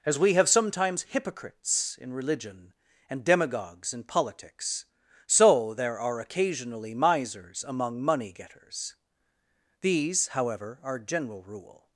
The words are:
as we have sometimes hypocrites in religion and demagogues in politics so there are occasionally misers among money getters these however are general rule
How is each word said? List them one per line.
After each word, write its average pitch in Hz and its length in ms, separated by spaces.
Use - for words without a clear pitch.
as 147 140
we 185 160
have 180 160
sometimes 190 540
hypocrites - 960
in 127 100
religion 113 640
and 135 160
demagogues 120 720
in 120 100
politics - 800
so 123 480
there 117 240
are 120 200
occasionally 120 760
misers 123 720
among 123 340
money 131 300
getters - 640
these 180 480
however 117 520
are 131 160
general 113 460
rule 95 420